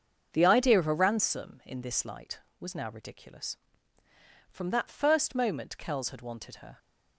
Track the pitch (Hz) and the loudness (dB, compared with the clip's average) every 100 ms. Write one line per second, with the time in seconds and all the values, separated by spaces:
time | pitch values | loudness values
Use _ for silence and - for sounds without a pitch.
0 | _ _ _ 151 175 226 254 208 156 156 | _ _ _ 4 6 6 6 6 4 4
1 | 185 220 - 123 - 131 - 127 123 - | 4 2 -2 -4 -8 -14 -10 -8 -4 -4
2 | - - - - _ _ 175 165 117 113 | -4 -12 -14 -16 _ _ -10 -6 -8 -8
3 | - - - - - - _ _ _ _ | -14 -16 -20 -12 -10 -12 _ _ _ _
4 | _ _ - - _ - 180 233 - - | _ _ -20 -20 _ -6 -2 -2 -4 0
5 | 294 311 - 254 240 143 117 - - 143 | 4 4 2 0 0 -2 -8 -10 -6 -4
6 | 127 123 120 117 - - 113 120 _ _ | -4 -8 -10 -10 -12 -16 -16 -18 _ _
7 | _ | _